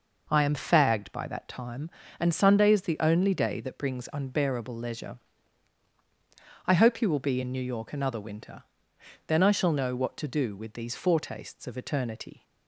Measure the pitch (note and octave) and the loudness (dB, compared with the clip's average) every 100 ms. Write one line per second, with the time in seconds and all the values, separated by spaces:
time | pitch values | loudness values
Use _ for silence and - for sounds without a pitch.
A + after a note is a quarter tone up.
0 | _ _ _ D3+ C#3+ D3 - E3 C3 A2 | _ _ _ 2 2 0 2 4 4 2
1 | G2+ G#2+ G#2 G#2 - - B2 B2 D#3 - | -4 -8 -6 -8 -10 -10 -8 -8 -10 -12
2 | - - E3+ D#3+ G3 G3+ G#3 G#3 - D#3 | -20 -2 -2 4 4 6 6 4 0 0
3 | D#3 E3+ F#3+ D#3 A#2 G#2+ B2 - C#3 B2+ | 2 2 2 0 -2 -2 -8 -6 -4 -4
4 | - C#3+ C3+ C#3 C#3 B2 A2+ A#2 A#2+ A2+ | -6 -6 -4 -2 0 -2 -6 -8 -6 -8
5 | G#2 A#2 _ _ _ _ _ _ _ _ | -10 -12 _ _ _ _ _ _ _ _
6 | _ _ _ _ - - - F3 A3+ A#3 | _ _ _ _ -20 -8 2 6 6 4
7 | G#3 D3 C#3 B2+ B2+ C3 B2+ A#2 A2+ C#3+ | 0 0 0 -2 -2 -4 -4 -6 -6 -4
8 | C#3 A2+ G#2 G#2 - - _ _ _ _ | -2 -4 -8 -12 -12 -18 _ _ _ _
9 | - - - D#3+ F#3+ G3+ F3+ D3 B2+ B2 | -20 -20 -2 4 4 4 2 2 -2 -2
10 | B2+ - C#3+ D3+ A#2+ G2 A2 - A#2 - | -4 -4 -4 0 -2 -4 -10 -8 -8 -2
11 | F#3 E3 - G#2+ - - - A#2 - C#3+ | 2 2 0 -10 -12 -12 -10 -10 -4 -2
12 | A#2+ A2 - - _ _ | -2 -6 -14 -18 _ _